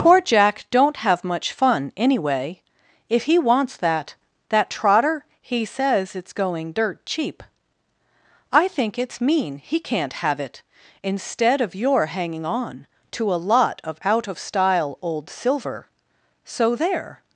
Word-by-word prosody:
Poor 350 +2 +9
Jack 210 - +4
don't 280 +4 +5
have 180 -5 +1
much 175 -2 -3
fun, 250 - +2
anyway. 165 - 0 0.5
If 235 +1 +1
he 325 +3 +5
wants 265 -3 +2
that 160 -3 -1 0.3
that 215 -1 +2
trotter 240 +9 +3
he 240 -2 -3
says 220 -5 -1
it's 185 -1 -10
going 170 -5 -3
dirt 220 +1 -2
cheap 315 -2 -5 1.1
I 315 +5 +6
think 250 - -3
it's 245 0 -5
mean 250 - 0
he 325 - -2
can't - - -3
have - - -1
it, - - -9 0.4
instead 230 +7 0
of 205 -7 -2
your 255 - +2
hanging 165 -2 -5
on 240 +7 -5 0.2
to 220 -4 -2
a 180 - +1
lot 220 +8 +2
of 160 -1 -8
out 215 +3 +1
of 190 -4 -7
style 185 -7 0
old 155 -3 -5
silver; 260 +1 -3 0.6
so 235 0 0
there." 340 +8 -3
220 Hz, 150 wpm, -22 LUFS, 180-265 Hz, 1.1 s, Poor